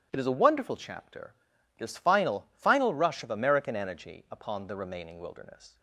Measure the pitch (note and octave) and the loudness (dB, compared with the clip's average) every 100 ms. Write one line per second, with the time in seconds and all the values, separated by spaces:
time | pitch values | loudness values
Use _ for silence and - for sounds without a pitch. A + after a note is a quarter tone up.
0 | _ C3+ C3 B2+ C4 D4+ A#3+ - - F2 | _ -2 -2 4 4 4 -4 -8 -8 -12
1 | _ - - _ _ _ _ _ A2+ - | _ -16 -16 _ _ _ _ _ -12 0
2 | F3 G3+ E3 G2+ - _ G3 C#4 B3 C#3+ | 4 4 4 -2 -8 _ 4 4 4 2
3 | E3 - A#2 G#2+ B2+ C#3+ C3+ A2 G2 E2+ | 0 0 -6 0 2 2 2 -4 -4 -8
4 | - E2 _ - - G2+ G2 G2 F#2+ F2+ | -14 -18 _ -12 -8 -8 -6 -8 -6 -8
5 | E2 E2+ E2+ - - - - _ | -10 -12 -12 -12 -20 -20 -20 _